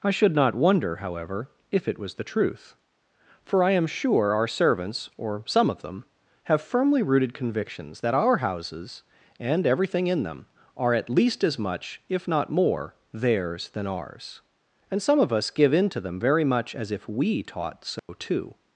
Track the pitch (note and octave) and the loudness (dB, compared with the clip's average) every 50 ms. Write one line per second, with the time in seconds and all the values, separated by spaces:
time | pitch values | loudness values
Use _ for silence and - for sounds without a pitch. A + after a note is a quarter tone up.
0 | - G3+ F#3+ - A3 G3 D#3 D3 C#3 B2 - A2+ C#3+ F3+ G3+ F3 A2 F2 E2+ F2+ | 0 0 2 4 2 4 4 4 4 4 4 4 2 4 4 4 2 -2 -4 -4
1 | G2 F#2 F2 E2+ E2 F2 G2 G#2 B2 - _ _ _ _ - F#3 - A#2 G2+ - | -6 -6 -6 -6 -8 -6 -8 -8 -8 -10 _ _ _ _ -2 -2 0 -2 -4 -4
2 | G#2 F#2 - - - - - A3 F#3 G2+ - - - - - _ _ _ _ _ | -8 -10 -8 -10 -10 -4 0 0 0 0 -2 -6 -18 -20 -20 _ _ _ _ _
3 | _ _ _ _ _ _ - _ _ - - F#3+ F3+ F#3 G3 F3+ E3 D#3 - - | _ _ _ _ _ _ -20 _ _ 0 2 4 4 6 4 4 2 0 -2 -2
4 | - C4 G#3+ B2+ G#2 G2+ G#2 G#2+ A2+ A2+ - - F3 D3+ A#2+ F2 F2+ F#2+ A2+ - | 0 2 4 4 4 4 2 2 0 0 0 2 2 2 4 2 -2 -6 -8 -10
5 | - - _ - A#2+ G#2+ G#2 G#2 A2 - - A3+ A#3 D#3 F#2 - - D#2 F#2 G2 | -12 -12 _ -8 -6 -6 -6 -6 -8 0 2 2 2 2 0 -2 -8 -10 -10 -12
6 | - _ _ _ _ _ _ _ _ - D#3 D3+ - - - B3 C4+ C#4+ D4 C4+ | -14 _ _ _ _ _ _ _ _ 0 0 0 0 -2 0 2 2 2 2 2
7 | G#3 C3+ C3+ C3+ C3 A#2+ - - C3 A#2 G#2+ A2 G2+ - - - E2 D2 D#2 - | 2 4 4 4 4 2 -2 -4 -4 -2 -2 -4 -4 -6 -8 -12 -12 -14 -10 -4
8 | - A#2 A#2+ C#3 F#3 B3 B3 D#3+ B2+ G2+ F#2 E2+ E2+ - D#2+ E2 F2 A2+ - - | -2 0 0 2 2 2 2 2 0 -2 -2 -4 -8 -10 -10 -12 -12 -12 -16 -20
9 | _ _ _ _ _ _ _ _ A#2+ A#2+ D3+ F3+ F#3 B2+ B2+ D#3 F#3+ F#3 - F3+ | _ _ _ _ _ _ _ _ -2 -2 0 2 2 2 2 2 0 -2 0 -2
10 | F#3 F3 F#3 D#3+ G#2 E2 D2+ C2 - _ _ _ _ _ _ B2 C3 B2 A#2+ A2+ | 0 0 0 0 -2 -4 -6 -12 -16 _ _ _ _ _ _ -2 0 2 2 2
11 | - - A#2+ E3+ A#3 B3 - - - E3+ C#3 - G#2 F#2+ F2+ - - - - - | 0 2 2 2 4 2 2 0 0 0 0 -2 -4 -4 -4 -4 -8 -12 -16 -18
12 | _ _ F#3 F3+ - - E3 D3+ - - D3+ E3+ F#3 C#3 F2+ C#2+ C#2+ D#2 _ _ | _ _ -6 -4 -2 0 0 0 0 0 0 2 2 2 0 -2 -4 -10 _ _
13 | _ _ - A2 A#2+ B2 A2+ G2 F2+ E2+ E2+ E2+ - - _ G#2+ G2+ G2 F#2+ F2 | _ _ -8 0 2 2 2 2 0 -4 -6 -8 -10 -10 _ -6 -4 -4 -4 -6
14 | D2 - - - - - - - _ _ _ _ _ _ _ _ _ _ G3+ G#3+ | -6 -10 -14 -16 -18 -18 -18 -20 _ _ _ _ _ _ _ _ _ _ -6 -2
15 | - - D4 D4+ A3+ B2 A2+ G#2+ - - - - D3 C3 C#3 F3 G3 G3+ - - | 2 2 4 4 4 4 2 0 0 -2 2 4 4 6 6 4 2 0 -2 -4
16 | F2+ F#2 F2 F#2 G#2+ B2+ D3 E3 D#3 C3+ B2+ A#2+ A#2 - - - A2+ G2+ G#2+ G2 | -6 -6 -6 -2 0 2 2 2 2 2 0 0 -2 -4 -8 -8 -6 -6 -6 -8
17 | - - G#2 A#2 D#3 G#3+ G#3 A2+ F#2 - - F2+ E2+ D#2+ - _ - - - - | -6 -8 -4 -2 0 0 0 -2 -4 -6 -8 -6 -8 -8 -8 _ -12 -10 -10 -10
18 | _ - F2+ _ - - F3+ A2+ - - - _ _ _ _ | _ -14 -14 _ -6 -4 -2 -2 -2 -6 -14 _ _ _ _